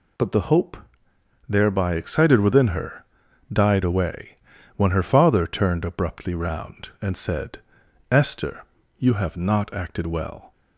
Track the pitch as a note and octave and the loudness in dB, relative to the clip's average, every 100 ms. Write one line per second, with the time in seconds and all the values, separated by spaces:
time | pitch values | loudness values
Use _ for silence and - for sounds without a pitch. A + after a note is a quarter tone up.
0 | _ - A2 A2 - D#3+ - - - _ | _ -4 -2 0 2 0 0 -14 -20 _
1 | _ _ _ _ - G#2 G#2 F#2+ F2+ E2+ | _ _ _ _ -2 2 2 2 0 -2
2 | - - D#3+ A#2+ G2+ B2+ A#2+ D#2+ D#2 - | -4 0 4 6 6 4 2 -2 -8 -14
3 | _ _ _ _ _ G#2 G#2 G2 F#2 F#2 | _ _ _ _ _ 0 2 2 2 0
4 | F2 - - _ _ - - - G2 F#2 | -2 -6 -18 _ _ -20 -20 -2 2 2
5 | E2+ C3+ E3 A2 E2 - F#2+ F2 E2 - | 4 4 6 2 -2 -2 -2 -2 -6 -4
6 | E2+ - - E2+ E2+ D#2+ - - - _ | -6 -6 -6 -4 -4 -6 -10 -18 -20 _
7 | G2 F#2 - D#2 - - _ _ _ _ | -6 -6 -4 -6 -6 -14 _ _ _ _
8 | _ C#3 - - C#2 - - _ _ _ | _ 2 2 -4 -8 -8 -20 _ _ _
9 | B2+ G2+ F2 E2+ F2+ G#2 G2+ G2+ F2+ - | 0 0 -4 -4 0 0 -2 -6 -6 -6
10 | E2+ E2 D#2 - - _ _ | -4 -4 -6 -12 -20 _ _